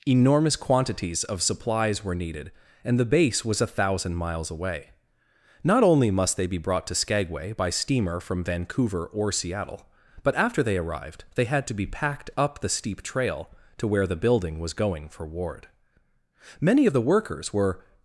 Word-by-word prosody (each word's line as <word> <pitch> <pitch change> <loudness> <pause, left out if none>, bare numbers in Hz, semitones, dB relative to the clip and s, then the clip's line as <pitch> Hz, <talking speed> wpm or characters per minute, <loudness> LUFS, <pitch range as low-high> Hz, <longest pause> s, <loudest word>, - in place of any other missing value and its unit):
Enormous 140 +3 +6
quantities 115 -10 0
of 100 -4 -4
supplies 110 +2 0
were 90 -3 -4
needed 80 -4 -8 0.3
and 120 0 +2
the 125 - +3
base 145 -2 +4
was 110 -1 -1
a 120 - +3
thousand 95 -4 -1
miles 85 -2 -4
away. 90 +2 -7 0.7
Not 210 - +5
only 145 - +6
must 95 -2 +2
they 95 - -1
be 90 0 -4
brought 90 +1 -2
to - - -6
Skagway 100 -1 -1
by 95 -5 -2
steamer 90 -5 0
from 90 0 -5
Vancouver 90 +2 -2
or 105 0 -3
Seattle, 90 +3 -4 0.3
but - - +1
after - - +3
they 100 -3 0
arrived 85 -2 -7
they 125 - +2
had 140 +1 0
to 125 - -5
be 100 -2 -4
packed 145 0 -4
up 145 +1 0
the - - -3
steep 100 -6 -2
trail - - -3 0.3
to 115 - -2
where 100 -2 +2
the 95 - -3
building 90 -6 +1
was 85 -1 -5
going 90 -8 -3
for 80 +1 -12
ward. 85 +3 -8 0.9
Many 255 - +6
of - - +5
the 125 -4 +3
workers 190 - 0
were 95 -2 0
100 Hz, 180 wpm, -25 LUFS, 90-125 Hz, 0.9 s, Enormous